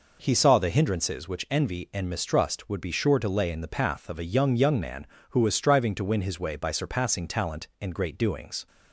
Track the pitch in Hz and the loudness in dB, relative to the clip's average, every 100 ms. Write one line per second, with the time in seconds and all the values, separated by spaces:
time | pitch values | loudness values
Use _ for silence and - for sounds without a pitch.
0 | _ _ - 123 143 117 87 101 151 90 | _ _ 0 4 6 6 6 2 2 0
1 | - 69 90 87 - 143 131 90 - 101 | -2 -6 -6 -8 -2 0 0 -2 -6 -6
2 | 90 85 - 147 82 - - 98 87 - | -4 -4 0 2 2 -4 -6 -6 -4 -2
3 | 143 135 104 98 90 80 78 - 117 71 | 2 2 2 0 0 -2 -6 -2 -2 -4
4 | - 82 85 113 139 120 139 135 67 65 | -8 -8 -2 2 2 4 4 2 -2 -8
5 | - - _ 127 110 - - 143 117 95 | -14 -20 _ 2 2 2 4 4 2 -2
6 | 95 110 92 85 85 76 82 - - - | 0 0 -2 -4 -6 -4 -4 -4 -4 -2
7 | 127 - 82 - 90 78 - _ 101 87 | -2 -2 -4 -2 -2 -6 -12 _ -8 -2
8 | 87 92 113 80 - - - _ _ | -4 0 -2 -2 -8 -12 -14 _ _